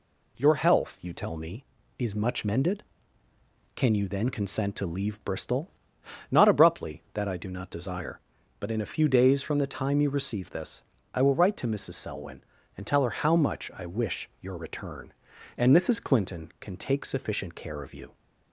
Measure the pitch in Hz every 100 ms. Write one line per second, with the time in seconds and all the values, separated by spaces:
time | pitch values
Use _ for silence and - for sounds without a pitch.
0 | _ _ _ - 139 143 165 120 - -
1 | 87 87 - 82 82 107 _ _ _ -
2 | 117 104 110 - 104 113 147 208 _ _
3 | _ _ _ _ _ _ _ - 127 104
4 | 98 98 117 - 101 - 101 - 90 87
5 | 104 101 - 95 - 127 175 _ _ _
6 | - - - 139 214 143 165 165 80 78
7 | _ - 101 90 92 92 92 87 92 90
8 | 71 - _ _ _ _ 101 110 104 -
9 | 151 127 127 139 - 147 139 - 135 143
10 | 147 139 - 101 90 80 78 - _ _
11 | _ - 135 135 185 208 117 107 - -
12 | 85 73 71 65 _ _ _ - - 143
13 | 127 - 151 170 127 80 - - 90 98
14 | 104 - - _ 95 87 80 - 90 71
15 | 62 _ _ - - - 123 156 - 220
16 | - 120 95 85 82 _ - 92 - 139
17 | - 135 - 104 92 - 85 76 71 71
18 | 64 _ _ _ _